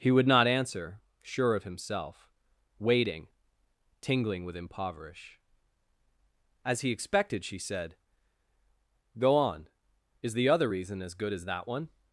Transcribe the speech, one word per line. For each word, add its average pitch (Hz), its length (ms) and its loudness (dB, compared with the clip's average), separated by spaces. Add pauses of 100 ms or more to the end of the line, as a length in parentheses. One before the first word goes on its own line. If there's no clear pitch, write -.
He 131 80 4
would 127 160 6
not 123 220 8
answer, 107 520 -2 (220)
sure 123 320 0
of 101 100 0
himself; 90 680 -8 (480)
waiting, 104 480 2 (720)
tingling 110 440 -2
with 87 100 -8
impoverish. 87 840 -10 (1300)
As 127 160 -2
he 131 80 -2
expected, 123 560 -2
she - 140 -10
said: 87 360 -8 (1200)
"Go 131 160 6
on; 95 320 0 (560)
is 117 100 -4
the 123 160 2
other 151 220 4
reason 95 340 -4
as 90 160 -10
good 104 140 -2
as 90 140 -6
that 90 200 -6
one?" 143 220 -6 (240)